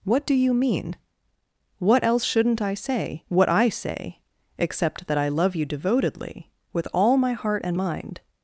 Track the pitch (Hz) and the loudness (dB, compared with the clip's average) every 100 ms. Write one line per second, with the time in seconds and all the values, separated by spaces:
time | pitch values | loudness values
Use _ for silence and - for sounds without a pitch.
0 | 185 262 285 269 254 240 262 156 - 175 | 2 0 2 2 4 4 2 0 -2 -10
1 | _ _ _ _ _ _ _ _ 185 247 | _ _ _ _ _ _ _ _ 2 4
2 | 226 233 - 226 233 233 202 202 - 247 | 4 0 0 2 2 0 -2 -4 -4 -4
3 | 151 - _ 180 190 175 233 - - - | -4 -8 _ 2 4 4 2 0 -8 -8
4 | - - _ _ _ - 165 - 160 - | -10 -14 _ _ _ -4 -4 0 -2 -2
5 | - 147 143 147 185 180 143 147 180 254 | -4 -2 0 2 0 0 -4 -2 0 0
6 | 180 - - - - _ _ 170 - 180 | 0 -4 -12 -12 -18 _ _ -6 -2 2
7 | 214 269 254 233 214 208 180 175 190 156 | 4 4 2 -2 -2 -2 -2 -2 -2 -4
8 | - - _ _ | -8 -14 _ _